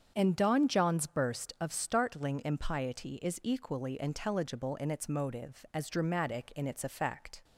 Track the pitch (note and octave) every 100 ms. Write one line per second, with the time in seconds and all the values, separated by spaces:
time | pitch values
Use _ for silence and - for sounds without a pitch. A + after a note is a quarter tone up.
0 | _ - F#3+ F3 G3+ B3+ D4 G3+ F3 E3+
1 | D3+ - B2+ A#2 - - E3 - - A3+
2 | B3 D3+ C#3+ C#3 D3+ D3 - D3+ C3 B2
3 | - C#3 F3 E3+ A3+ B3+ - C3+ C3 C3
4 | C#3+ D3+ G#3+ G3+ D3+ B2 C3 C#3+ C#3+ D3+
5 | - D3 C#3 B2 C#3 - - D#3 D3 E3+
6 | E3 F3 D#3 A#2 - - C#3 - C3+ -
7 | C#3+ B2 - - _